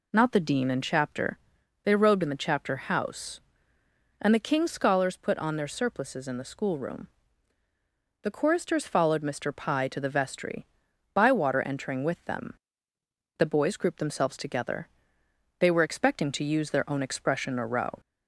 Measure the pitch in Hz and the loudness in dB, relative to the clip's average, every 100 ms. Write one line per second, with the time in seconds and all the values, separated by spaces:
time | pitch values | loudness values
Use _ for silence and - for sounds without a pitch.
0 | _ 214 247 208 151 139 131 131 - 160 | _ 4 4 4 2 0 2 -2 2 2
1 | 151 - - - _ _ _ _ 202 208 | 2 0 -4 -4 _ _ _ _ 0 4
2 | 214 202 156 139 - 147 - 135 - 165 | 6 4 0 -2 -2 -2 -2 -6 -2 -2
3 | - - - - _ _ _ _ _ _ | -2 -8 -14 -14 _ _ _ _ _ _
4 | _ _ 208 220 - 311 330 - 233 185 | _ _ 2 2 2 0 0 2 4 4
5 | 185 - - - 156 156 147 - 240 - | 2 -2 -4 -2 -2 -4 -6 -4 -4 -4
6 | 139 131 135 123 131 - 208 156 98 - | -10 -8 -8 -8 -10 -4 -4 -2 -6 -10
7 | - _ _ _ _ _ _ _ _ _ | -14 _ _ _ _ _ _ _ _ _
8 | _ _ 208 - 302 339 - 320 - 190 | _ _ -8 0 0 2 0 -4 0 2
9 | 160 156 147 - 147 - - 139 131 - | 4 2 -2 -4 -6 -6 -2 -2 -2 -4
10 | 139 143 131 - - - - _ _ _ | -2 0 -2 -6 -10 -10 -12 _ _ _
11 | _ - 233 247 139 131 - 139 - 131 | _ 4 6 6 2 2 0 -6 -4 -2
12 | 147 175 - - - - _ _ _ _ | -2 -4 -6 -8 -8 -16 _ _ _ _
13 | _ _ _ - 156 151 147 - 180 - | _ _ _ -2 0 2 0 0 -4 -2
14 | 151 - 135 - 143 127 117 - - _ | -6 -2 -2 -2 -6 -6 -4 -8 -8 _
15 | _ _ _ _ _ _ 180 170 160 - | _ _ _ _ _ _ 4 4 2 2
16 | 269 - 143 - 147 156 151 143 - 139 | 0 2 -4 -2 -2 -2 0 -2 0 -4
17 | 131 - - 135 - 123 113 120 - - | -4 -4 -2 -2 -4 -6 -2 -2 -4 -8
18 | _ _ | _ _